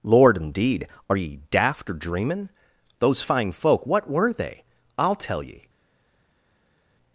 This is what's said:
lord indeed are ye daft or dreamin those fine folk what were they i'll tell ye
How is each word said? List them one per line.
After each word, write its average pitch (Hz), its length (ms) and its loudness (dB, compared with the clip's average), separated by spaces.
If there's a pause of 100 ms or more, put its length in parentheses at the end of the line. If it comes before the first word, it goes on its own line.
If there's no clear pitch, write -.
lord 117 320 6
indeed 92 520 -4 (240)
are 98 60 2
ye 73 240 -8 (100)
daft - 360 0
or 101 60 -6
dreamin 104 560 -4 (480)
those 127 240 2
fine 120 320 -2
folk 147 340 2
what 190 240 -2
were 180 220 0
they - 320 -8 (340)
i'll 196 200 0
tell 80 260 -6
ye 80 220 -16 (1500)